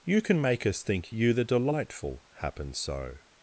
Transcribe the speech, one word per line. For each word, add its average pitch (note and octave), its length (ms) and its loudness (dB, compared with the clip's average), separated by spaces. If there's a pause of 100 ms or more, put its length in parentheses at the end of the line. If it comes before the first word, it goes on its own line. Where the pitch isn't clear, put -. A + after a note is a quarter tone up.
You G#3 180 4
can F3+ 200 2
make B2+ 240 2
us G2+ 160 0
think F#2+ 320 -2
you A2+ 220 4
the A#2+ 100 2
delightful B2 800 -2 (120)
happen C#2+ 360 -6
so. C2+ 420 -6 (280)